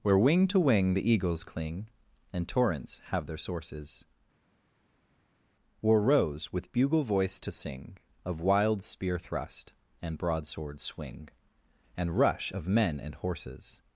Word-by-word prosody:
Where 100 -2 +5
wing 160 - +6
to 190 +1 +3
wing 100 - +4
the 95 +4 +2
eagles 90 -7 +2
cling 80 +6 -7 0.5
And 90 -1 -3
torrents 105 - 0
have - - -3
their 80 - -7
sources, 80 -3 -6 1.8
War 110 0 +5
rose 105 - +2
with 90 - -5
bugle 140 +6 +3
voice 95 -6 +1
to - - -3
sing 65 0 -3 0.3
Of 90 -3 -5
wild 100 +3 +3
spear 95 -3 0
thrust, 85 - -6 0.3
and 80 -2 -5
broadsword 75 -3 -2
swing, 75 - -5 0.7
And 85 -2 -2
rush - - +3
of 95 -2 -7
men 95 -9 +2
and 75 +1 -9
horses. 85 -8 -7
90 Hz, 140 wpm, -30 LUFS, 80-110 Hz, 1.8 s, wing